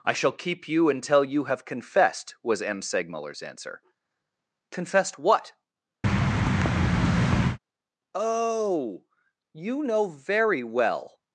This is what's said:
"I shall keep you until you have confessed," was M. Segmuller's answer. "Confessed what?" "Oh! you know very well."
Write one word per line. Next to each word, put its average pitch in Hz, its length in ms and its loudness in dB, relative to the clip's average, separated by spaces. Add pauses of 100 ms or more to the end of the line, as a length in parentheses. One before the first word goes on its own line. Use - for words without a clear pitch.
"I - 100 0
shall 143 180 0
keep - 360 -8
you 160 220 2
until 143 340 2
you 139 220 -2
have 127 200 -4
confessed," - 760 0
was 107 200 0
M. 98 200 -4
Segmuller's 82 600 -6
answer. - 400 -14 (880)
"Confessed 185 460 -2
what?" 170 340 2 (2500)
"Oh! 214 920 -2 (460)
you 233 320 -6
know 214 240 2
very 180 560 0
well." 110 560 0 (140)